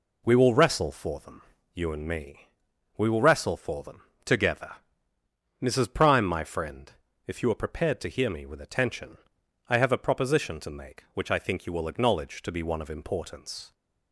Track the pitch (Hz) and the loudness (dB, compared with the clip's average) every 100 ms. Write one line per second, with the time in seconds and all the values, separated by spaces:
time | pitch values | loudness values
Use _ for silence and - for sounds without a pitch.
0 | _ _ 110 123 127 117 160 - 78 - | _ _ 4 8 8 8 4 4 -4 -4
1 | - 71 - 90 - _ _ - 82 76 | -8 -8 -12 -20 -20 _ _ -6 -4 -4
2 | 78 82 71 - - _ _ _ _ - | -4 -6 -6 -18 -20 _ _ _ _ -2
3 | 110 110 139 160 - 85 - 73 - - | 0 4 4 4 0 -6 -6 -8 -10 -20
4 | _ _ - 120 92 76 - - _ _ | _ _ 0 2 2 0 -12 -16 _ _
5 | _ _ _ _ _ _ 127 131 117 - | _ _ _ _ _ _ -2 0 -2 4
6 | 156 131 98 82 78 - 76 67 69 _ | 6 6 2 -2 -4 -6 -6 -10 -20 _
7 | _ _ - - 120 101 107 - 165 123 | _ _ -12 -2 -2 -2 -4 -2 -2 -2
8 | - - 123 80 69 76 - - 123 - | -4 -2 -2 -4 -10 -14 -6 -2 -2 -4
9 | - - _ _ _ _ _ 120 127 123 | -14 -20 _ _ _ _ _ 2 2 2
10 | - 165 127 147 - 78 - 71 69 - | 0 0 2 0 0 -10 -10 -12 -14 -20
11 | _ - - 92 - 92 - 87 80 78 | _ -6 -2 -2 0 -4 -2 -4 -4 0
12 | 120 90 69 - - 87 82 78 78 76 | 2 2 -4 -10 -6 -6 -4 -4 -6 -10
13 | - 90 82 71 - - - _ _ _ | -6 -6 -6 -14 -14 -14 -16 _ _ _
14 | _ | _